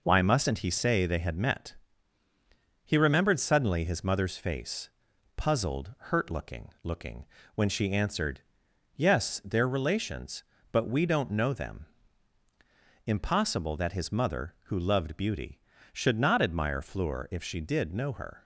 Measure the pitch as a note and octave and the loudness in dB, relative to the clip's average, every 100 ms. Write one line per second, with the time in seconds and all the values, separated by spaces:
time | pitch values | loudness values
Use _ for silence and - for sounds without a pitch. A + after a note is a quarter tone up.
0 | F2+ F#2 F#2 C3 - A2+ A#2+ - A#2+ A2 | 6 6 6 4 2 0 -2 0 2 2
1 | F2+ E2+ E2+ E2 B2 - - - _ _ | 2 0 0 -2 -2 -2 -8 -20 _ _
2 | _ _ _ _ _ _ _ _ _ D3+ | _ _ _ _ _ _ _ _ _ 4
3 | D3+ D3+ G3 F3 - D3 A#2+ E2+ D#2+ E2+ | 6 4 2 0 2 2 4 0 0 -2
4 | F#2+ F#2+ F#2 - F#2 C#2 A1+ - - _ | 0 0 0 -2 -6 -6 -8 -12 -14 _
5 | _ _ _ - D#3 D3 F2+ C2+ D2 - | _ _ _ -4 0 0 0 -4 -8 -14
6 | - E3+ - D#2+ - B1 - - E2+ E2 | -2 -2 0 -6 -6 -14 -14 -10 -8 -6
7 | D2+ A1+ - - - - G#2 - G2+ G2+ | -8 -12 -16 -20 -10 0 0 2 0 0
8 | G#2 - D2+ C#2 _ _ _ _ _ - | 0 -2 -4 -4 _ _ _ _ _ 0
9 | E3+ E3+ - - F#2+ A2 B2+ C3+ C3+ G#3+ | 2 2 0 -8 -2 0 2 0 0 -2
10 | - C2 B1+ - _ _ _ A2+ A2+ C3 | -4 -8 -10 -14 _ _ _ 0 2 0
11 | E3 D#3 C3 G#2 B2 C#3 A#1+ G#1+ - _ | 2 2 2 2 0 0 -6 -10 -18 _
12 | _ _ _ _ _ _ _ _ _ _ | _ _ _ _ _ _ _ _ _ _
13 | - G#2+ - F3+ G#3+ G#2 D#2+ D#2 E2+ F#2 | -2 -2 2 0 0 -2 -2 -2 -2 -2
14 | E2 G#2 A#2+ C2 D2 _ - G2 F2 G2+ | -2 -2 0 -2 -6 _ -6 -2 2 2
15 | D#2 D2+ G2+ F2+ B1 - _ _ - - | 0 -4 -2 -2 -6 -12 _ _ -18 0
16 | - A2 C#3+ A#3 A2 E2 D2 C#2 - G2 | 0 2 2 2 2 0 -2 -2 -6 -4
17 | E2+ C2 - F2 - F2+ D#2+ D3+ F2 F#2 | -2 -2 -6 -8 -6 -6 -2 -2 -2 -4
18 | C#3 A2+ G1+ - | -6 -6 -10 -12